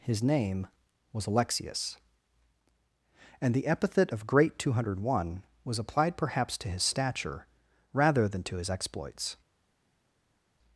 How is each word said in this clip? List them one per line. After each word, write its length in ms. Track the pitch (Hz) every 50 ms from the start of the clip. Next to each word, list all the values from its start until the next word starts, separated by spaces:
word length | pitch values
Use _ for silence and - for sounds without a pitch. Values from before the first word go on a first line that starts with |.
His 220 | - - 113 104 117
name 420 | 135 151 147 110 95 95 95 92 - _ _ _ _ _ _ _ _ -
was 140 | 110 98
Alexius; 680 | 107 104 117 120 - - - - 78 - - - - - - _ _ _ _ _ _ _ _ _ _ _ _ _ _ _ _ _ _ _ _ _ _ _ _ - - - _
and 140 | - 123 117
the 140 | 135 139
epithet 420 | 143 160 - - 190 - 196 185 -
of 140 | - 107 107
great 300 | - 131 139 156 165 -
two 140 | - - 147
hundred 300 | 117 123 117 104 98 95
one 440 | 104 123 135 101 87 85 85 95 - _ _ _ _
was 120 | 127 117
applied 400 | 110 107 - - 147 156 175 170
perhaps 400 | - 165 131 - 135 120 - - -
to 100 | - 101
his 160 | 87 92 -
stature, 640 | - - 135 135 131 120 - - 76 69 - - _ _ _ _ _ _ _ _ _
rather 360 | - 135 143 160 147 127 110 101
than 160 | 101 92 87
to 140 | - 95 90
his 100 | 85 92
exploits. 680 | 92 - - - - 107 76 65 - - - - - _ _ _ _ _ _ _ _ _ _ _ _ _ _ _ _ _ _ _ _ _ _ _ _ _ _ _ _